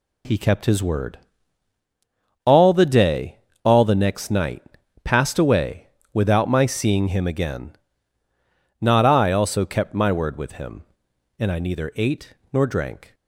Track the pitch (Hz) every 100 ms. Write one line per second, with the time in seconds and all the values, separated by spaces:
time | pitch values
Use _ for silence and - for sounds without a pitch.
0 | _ _ - 107 - 101 - 98 92 76
1 | 62 - _ _ _ _ _ _ _ _
2 | _ _ _ _ - 147 185 180 165 127
3 | 90 69 73 - _ _ 113 117 110 98
4 | 98 - - 104 78 60 _ _ _ _
5 | - 120 135 - 151 101 64 87 _ _
6 | _ 110 101 107 113 131 131 - 113 98
7 | 98 92 90 80 82 64 69 _ _ _
8 | _ _ _ _ _ _ _ _ 113 117
9 | 120 143 98 95 104 - 95 - 101 101
10 | 104 87 78 67 71 - 64 53 - _
11 | _ _ _ _ 104 85 90 82 78 -
12 | 113 151 - _ _ 131 139 92 67 53
13 | - _